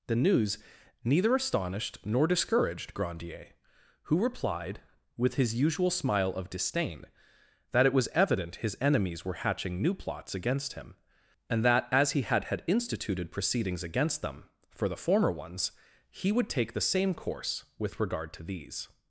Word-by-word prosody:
The 115 - +1
news 115 - +3 0.5
neither 180 - +4
astonished 105 - -2
nor 125 +9 +3
discouraged 180 +7 +1
Grandier, 85 -4 -7 0.5
who 165 +7 +2
replied, 250 +1 -3 0.4
with 125 +1 +1
his 120 -4 +2
usual 160 +7 +2
smile 105 - +2
of 95 0 -7
disdain, 90 -1 -2 0.7
that 125 +2 +6
it 135 - +5
was 130 -3 +3
evident 95 - +2
his 110 -3 -3
enemies 100 - +2
were 90 -2 -5
hatching 90 0 -2
new 175 +5 +3
plots 195 - -8
against 130 +8 -1
him, - - -13 0.5
and 115 -1 +1
that 120 0 +5
as 135 +2 +5
he 145 - +1
had 110 - +1
had - - -4
instituted 110 - -1
proceedings 95 -3 -1
against 85 -2 0
them - - -8 0.2
for - - -2
the - - -6
former - - +3
ones, 90 +2 -3 0.4
he 195 - -1
would 245 +3 +1
take 115 -4 -1
the - - -3
same 190 0 +3
course - - -4
with - - -5
regard 80 0 -3
to 85 - -12
these. 85 -3 -7
120 Hz, 160 wpm, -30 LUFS, -, 0.7 s, that